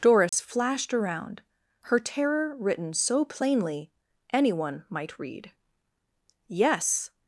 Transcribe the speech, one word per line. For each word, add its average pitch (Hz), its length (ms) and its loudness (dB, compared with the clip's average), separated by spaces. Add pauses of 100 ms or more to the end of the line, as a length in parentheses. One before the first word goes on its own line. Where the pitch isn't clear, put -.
Doris 214 400 6
flashed 254 520 -4
around, 190 480 -4 (420)
her 240 160 2
terror 294 580 -2
written 175 360 -2
so 269 320 0
plainly 190 680 0 (400)
anyone 170 580 0
might 156 300 -8
read. - 320 -12 (960)
"Yes. - 640 0 (160)